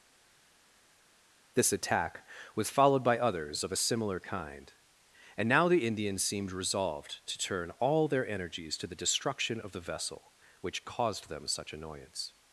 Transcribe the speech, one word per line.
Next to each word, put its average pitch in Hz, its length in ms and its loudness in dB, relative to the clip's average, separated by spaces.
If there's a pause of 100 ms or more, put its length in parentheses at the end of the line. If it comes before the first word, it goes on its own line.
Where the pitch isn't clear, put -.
(1500)
This 120 200 4
attack 92 520 0 (300)
was 107 140 0
followed 139 340 6
by 120 140 6
others 85 460 0
of 92 100 -4
a - 100 0
similar 107 380 0
kind; 73 500 -8 (640)
and 107 140 0
now 156 180 6
the 175 180 6
Indians 104 380 0
seemed 101 260 -2
resolved 92 800 -2
to - 100 -8
turn 87 340 -4
all 156 360 2
their 135 180 0
energies 87 520 -6
to 101 100 -8
the 87 120 -10
destruction 113 600 -2
of 104 140 -12
the 90 80 -8
vessel - 500 -8 (300)
which - 240 -6
caused 110 420 -2
them 73 200 -8
such - 260 -6
annoyance. 78 640 -10 (180)